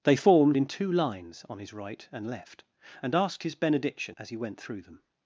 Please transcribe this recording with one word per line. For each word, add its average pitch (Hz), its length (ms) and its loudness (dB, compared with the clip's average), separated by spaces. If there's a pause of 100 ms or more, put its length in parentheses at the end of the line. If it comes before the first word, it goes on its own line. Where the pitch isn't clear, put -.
They 143 120 6
formed 147 420 6
in 139 100 2
two 190 280 -4
lines 101 560 -4
on 101 100 -10
his 101 140 -14
right 104 400 -12
and 110 160 -8
left, - 340 -14 (380)
and 220 140 -4
asked 180 300 -2
his 156 100 -6
benediction 143 640 -2
as 107 100 -14
he 113 80 -10
went 110 240 -8
through 101 220 -12
them. 85 180 -20 (240)